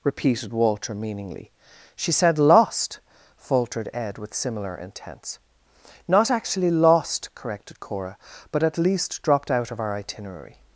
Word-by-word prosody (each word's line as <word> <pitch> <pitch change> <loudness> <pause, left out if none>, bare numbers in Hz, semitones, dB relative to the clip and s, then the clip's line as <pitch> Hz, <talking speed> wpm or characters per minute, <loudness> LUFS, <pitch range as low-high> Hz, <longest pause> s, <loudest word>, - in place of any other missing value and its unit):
repeated 135 -5 -1
Walter 110 -1 0
meaningly. 100 -3 -9 0.4
"She - - -2
said 165 -1 +4
'lost,'" 165 +10 +5 0.4
faltered 120 -4 -2
Ed 110 -5 -6
with 105 -1 -12
similar 105 -8 -4
intents. 90 +2 -12 0.7
"Not 205 +7 +4
actually 190 -7 0
lost," 165 -1 +3
corrected 105 -5 -10
Cora, 95 -1 -8 0.3
"but 150 +1 0
at 160 0 +1
least 180 +2 0
dropped 145 -2 +1
out 120 -1 -1
of 120 - -9
our 105 -2 -3
itinerary." 100 -4 -11
120 Hz, 135 wpm, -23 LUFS, 105-160 Hz, 0.7 s, lost